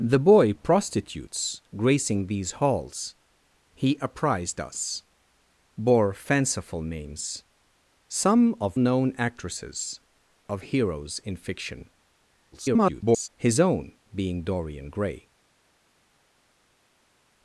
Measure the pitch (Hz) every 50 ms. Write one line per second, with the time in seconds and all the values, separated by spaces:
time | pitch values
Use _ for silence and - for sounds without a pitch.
0 | 113 117 131 135 139 185 214 208 135 107 104 - - - 165 196 - - - 113
1 | - - - 80 60 - - - - - - - _ _ - 101 110 127 143 139
2 | - - 107 101 95 92 107 101 95 92 - - 143 139 120 87 67 62 - -
3 | - - - _ _ _ _ _ _ _ _ _ _ _ _ - - 135 143 -
4 | 135 123 _ - - 147 120 90 90 - - - 73 64 - - - - - -
5 | _ _ _ _ _ _ _ _ _ _ _ _ _ _ _ - 110 123 123 117
6 | 104 98 98 - - - 143 139 135 131 - 101 - - - 82 80 80 80 80
7 | 76 71 76 80 - - - - _ _ _ _ _ _ _ _ _ _ _ _
8 | _ _ - - - 185 214 240 240 233 - - 104 101 - 127 123 123 127 131
9 | 131 131 - - 120 117 - - - 90 - - - - - - - - - -
10 | _ _ _ _ _ _ _ _ _ - 101 98 - - - 135 120 95 80 73
11 | 73 76 - - _ 107 92 - - - 92 - - - - - 87 _ _ _
12 | _ _ _ _ _ _ _ _ _ _ - - - - 185 233 208 185 - -
13 | - 110 113 - - - _ _ - 120 110 127 175 185 139 85 65 - _ _
14 | _ _ - 95 95 92 87 90 80 95 95 90 82 78 73 71 69 71 - 101
15 | 101 92 69 64 _ _ _ _ _ _ _ _ _ _ _ _ _ _ _ _
16 | _ _ _ _ _ _ _ _ _ _ _ _ _ _ _ _ _ _ _ _
17 | _ _ _ _ _ _ _ _